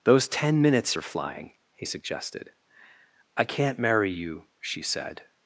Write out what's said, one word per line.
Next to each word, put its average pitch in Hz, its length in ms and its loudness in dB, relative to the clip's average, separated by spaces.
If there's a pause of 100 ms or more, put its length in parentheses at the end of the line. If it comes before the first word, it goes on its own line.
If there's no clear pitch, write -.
"Those 127 240 6
ten 151 340 2
minutes 139 360 4
are 82 60 -4
flying," 73 520 -8 (220)
he - 100 -12
suggested. - 680 -10 (840)
"I 117 80 2
can't 135 340 -2
marry 110 320 4
you," 85 360 -8 (120)
she - 240 -8
said. - 400 -6 (220)